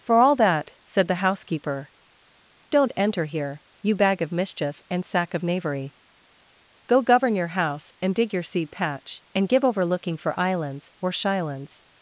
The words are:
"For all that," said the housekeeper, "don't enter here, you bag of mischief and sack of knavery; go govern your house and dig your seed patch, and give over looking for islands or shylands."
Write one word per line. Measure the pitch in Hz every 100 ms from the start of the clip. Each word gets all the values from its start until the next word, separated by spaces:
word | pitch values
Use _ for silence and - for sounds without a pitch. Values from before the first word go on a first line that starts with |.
"For | - 233
all | 262 277
that," | 208 156 - -
said | - - 175
the | 180
housekeeper, | 190 196 - 156 151 139 135 _ _ _ _ _ _ _ _
"don't | 285 269
enter | - 208 196
here, | 156 156 143 147 _ _
you | 202
bag | 196 196 190
of | 160
mischief | 170 190 - 143 - _
and | 180
sack | 180 180 175
of | 160
knavery; | 170 180 165 139 135 _ _ _ _ _ _ _ _ _ -
go | 247
govern | 254 247 247
your | 202 170
house | 180 160 147 - _
and | 190
dig | 185 233
your | 180
seed | 170 180 160
patch, | - 165 139 - - _
and | 190 190
give | 254
over | 262 208
looking | 175 180 - 160
for | 160 -
islands | 185 185 147 139 - _
or | 185
shylands." | - 202 196 160 135 143 - _ _